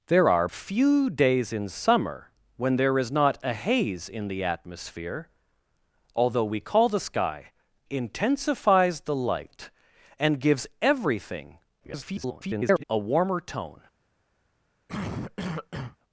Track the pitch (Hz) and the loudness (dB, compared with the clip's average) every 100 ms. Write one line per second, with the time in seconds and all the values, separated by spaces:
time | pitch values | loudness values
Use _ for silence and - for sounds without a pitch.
0 | - 180 143 87 87 - - 196 277 285 | 4 4 6 4 2 -4 -6 0 4 4
1 | 269 143 131 127 113 110 101 - - 233 | 2 4 4 4 0 -4 -4 -2 2 2
2 | 95 67 - _ _ - 127 127 135 135 | 2 -8 -16 _ _ -4 0 2 2 2
3 | 120 147 143 - - 107 190 262 135 90 | 0 4 4 2 -4 -4 0 0 0 -4
4 | - 110 101 95 90 85 87 87 - - | -8 -8 -6 -2 -2 -4 -8 -14 -14 -10
5 | 85 127 165 _ _ _ _ _ _ _ | -10 -10 -12 _ _ _ _ _ _ _
6 | _ - 123 117 107 107 - 214 233 196 | _ -2 0 0 -2 -4 0 2 2 0
7 | - 117 87 73 - _ _ _ _ 135 | -4 -2 -2 -4 -18 _ _ _ _ -6
8 | 120 - 226 277 - 269 - 190 180 160 | -6 -2 -2 0 -2 0 4 6 4 -2
9 | - 139 123 82 80 - - _ _ _ | -4 -2 -2 -2 -6 -18 -20 _ _ _
10 | _ _ 151 143 147 139 - _ 262 277 | _ _ 0 2 2 2 -2 _ 2 2
11 | 190 110 - 82 71 - _ _ - 143 | 0 -2 -4 -10 -10 -20 _ _ -14 -14
12 | - 190 127 80 95 107 123 180 139 110 | -10 -6 -6 -8 -6 -4 0 0 0 -4
13 | 104 151 185 175 - - 82 73 _ _ | 0 0 0 -4 -6 -8 -8 -14 _ _
14 | _ _ _ _ _ _ _ _ _ 214 | _ _ _ _ _ _ _ _ _ -8
15 | 190 - - - 185 165 - 151 123 _ | -6 -8 -10 -8 -6 -6 -8 -10 -10 _
16 | _ | _